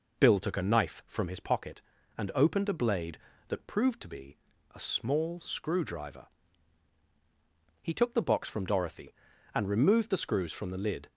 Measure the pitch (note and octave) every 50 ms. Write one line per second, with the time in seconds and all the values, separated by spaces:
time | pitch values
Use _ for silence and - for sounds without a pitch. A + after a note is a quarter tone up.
0 | _ _ _ _ C#3 B2 G#2 F#2+ - G#2 - G2 F2+ G2 A2+ A#2 F2+ - - -
1 | - _ - - G2 F2 F#2 - _ - C3 - - D#2 D#2 - _ _ _ _
2 | _ _ _ - G#2+ G2 - C#3 C#3 E3 - G3 G3+ G3+ F#3 D3 B2 A2+ G2+ F2+
3 | E2 E2 E2 - - - _ _ _ _ - - _ - - G#3 B3 C4 A#3 -
4 | - E2 D#2+ C#2 C2+ C2+ - _ _ _ _ _ _ _ - - - - - -
5 | - A#2 C#3 D#3 D#3+ E3 E3+ F3 - - - - - D3+ E3+ F#3 D3+ - E2+ D#2
6 | D2 D2 C#2 C2 - _ _ _ _ _ _ _ _ _ _ _ _ _ _ _
7 | _ _ _ _ _ _ _ _ _ _ _ _ _ _ _ _ _ - D#3+ -
8 | A#3+ A#3+ - B3 D#3+ - A2 - - - - G#2+ F#2+ F2 G#2 F#2+ F2+ E2 - -
9 | C#2+ C2 _ _ _ _ _ _ _ - - - G#2 F#2+ G2+ G#2+ C3 F3+ A3 A#3
10 | A3 - G3 - - - A2+ G2 F2+ D#2+ - - G#2 F#2 F#2 F#2 G2+ A2 F2 D2
11 | D2+ - _